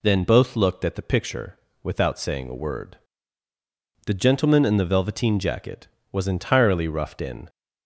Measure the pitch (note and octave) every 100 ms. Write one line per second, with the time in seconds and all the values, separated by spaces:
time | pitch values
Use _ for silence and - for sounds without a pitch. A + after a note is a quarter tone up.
0 | G#2+ G2 F2 A#2 B2+ A#2 F#2+ - F2 -
1 | - B2 - - D2 - _ _ - -
2 | E2+ - - C#2+ B1+ B1+ D2+ A#1+ G1+ -
3 | _ _ _ _ _ _ _ _ _ _
4 | - G2 B2+ C3+ D3+ D3 B2 G#2 F2 F#2+
5 | F#2 - A#2 G#2 F#2+ A#1+ - - - _
6 | _ G2 F#2+ F2+ - C3 A2 F2+ D#2+ D#2
7 | D2 - C#2 A1+ - _ _ _